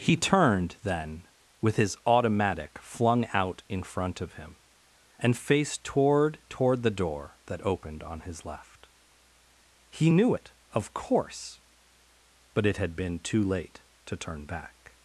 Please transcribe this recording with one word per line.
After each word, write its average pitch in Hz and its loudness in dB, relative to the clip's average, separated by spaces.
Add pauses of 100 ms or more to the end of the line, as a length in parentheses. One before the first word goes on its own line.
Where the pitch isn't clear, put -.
He 170 4
turned, 117 4
then, 82 -6 (340)
with 110 2
his 107 0 (120)
automatic 104 2
flung 117 0
out 92 0
in 92 -6
front 92 -4
of 90 -8
him, 80 -18 (640)
and 120 2
faced - 0
toward 147 2 (100)
toward 127 0
the 110 0
door 76 -4
that 87 -8
opened 82 -4
on 80 -10
his 82 -14
left. - -16 (1040)
He 156 2
knew 170 4
it, - -6 (200)
of - -4
course! - -4 (920)
But 107 2
it 101 2
had 87 -4
been 87 -6
too 110 0
late 95 -4 (200)
to - -10
turn 76 -10
back. - -14 (120)